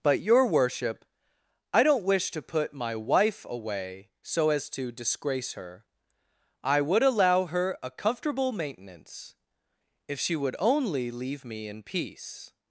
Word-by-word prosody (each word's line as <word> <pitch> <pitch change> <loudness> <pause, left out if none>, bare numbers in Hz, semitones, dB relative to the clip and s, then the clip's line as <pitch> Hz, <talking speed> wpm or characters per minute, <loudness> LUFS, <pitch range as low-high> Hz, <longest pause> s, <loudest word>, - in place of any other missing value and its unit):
But, 145 -2 +4
your 240 +5 +6
worship, - - 0 0.7
I - - +8
don't 285 -8 +4
wish 195 -1 +2
to 155 - -5
put 155 0 -3
my 120 -5 -4
wife 200 - +2
away 100 -5 -7
so 160 -2 +1
as 150 -2 0
to 130 -3 -5
disgrace 130 +2 -2
her. 90 +4 -13 0.8
I 145 +2 +3
would 185 - +3
allow 185 -8 +5
her 180 +2 -1
a 130 - -6
comfortable 255 - -1
maintenance, 100 - -9 0.7
if 145 -1 -5
she 170 - +1
would 140 -4 -2
only 200 - +1
leave 130 +3 -6
me 110 -2 -8
in 105 +1 -11
peace." 95 - -7
145 Hz, 145 wpm, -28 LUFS, 120-190 Hz, 0.8 s, I